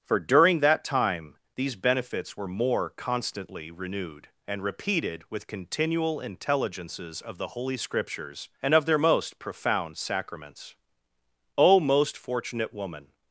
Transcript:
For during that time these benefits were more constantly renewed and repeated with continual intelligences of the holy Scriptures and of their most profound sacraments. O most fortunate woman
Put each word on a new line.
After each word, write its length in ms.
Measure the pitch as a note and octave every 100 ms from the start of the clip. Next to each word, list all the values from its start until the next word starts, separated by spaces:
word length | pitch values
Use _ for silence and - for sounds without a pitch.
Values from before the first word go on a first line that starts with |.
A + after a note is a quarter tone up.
For 140 | _ G#2+
during 400 | D#2+ C3+ F3 E3+
that 240 | D3 D#3
time 540 | - C3+ A2 F2 D#2 _ _
these 200 | - C3+
benefits 640 | G#2 B2 C3 B2 G2 F2 -
were 100 |
more 460 | F#2+ F#2+ B2+ A2+ E2+
constantly 800 | - - B2 A#2 G#2 F#2 F#2 D#2+
renewed 580 | E2+ F#2 G2 F2 D2 - _ -
and 160 | G2+
repeated 600 | G2 F#2+ - F#3+ G#2 E2 -
with 160 | G#2+ -
continual 760 | G2+ F2+ - D#3+ E3 D#3+ D3+
intelligences 1000 | A#2 F#2 - C#3+ A2+ F#2 E2 - E2+ D#2+
of 160 | A#2 F2
the 120 | F#2
holy 280 | A#2+ C3 B2+
Scriptures 720 | - A2+ G2+ - D2 D2 - _
and 140 | C3+
of 100 | D#3
their 140 | D3 D#3
most 400 | D#3+ B2 - -
profound 580 | G#2 - B2 G#2 E2 D#2
sacraments. 760 | - G2 F#2 E2 D2 D2 - - _ _ _ _ _ _ _ -
O 220 | D#3+ F#3+
most 360 | C#3+ C#3+ D3
fortunate 580 | - - B2 - A#2 A2
woman 320 | G#2+ G2 D#2 C#2+ _ _